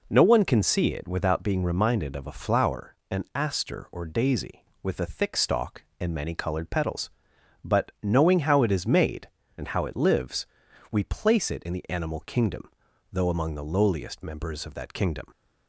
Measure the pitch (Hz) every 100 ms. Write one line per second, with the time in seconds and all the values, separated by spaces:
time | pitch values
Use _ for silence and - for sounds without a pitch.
0 | - 113 185 226 196 113 - - 131 -
1 | - 90 92 90 107 95 90 87 110 117
2 | 71 69 67 - - 117 107 65 - _
3 | _ 98 - 135 147 - - 50 - -
4 | 82 95 135 120 - - _ _ 95 90
5 | 87 - - - - 62 65 - _ _
6 | 87 80 76 85 82 78 82 156 131 -
7 | - _ _ _ _ _ 90 101 - _
8 | 101 120 165 185 147 143 113 95 95 170
9 | 131 - - _ _ - 76 90 73 -
10 | 170 110 64 - - _ _ - - 107
11 | 95 - 214 233 - 71 85 90 - -
12 | 80 78 - 123 110 - - _ _ _
13 | _ 92 90 85 80 73 73 92 104 82
14 | 60 - 85 78 82 76 - 71 65 -
15 | 92 76 - _ _ _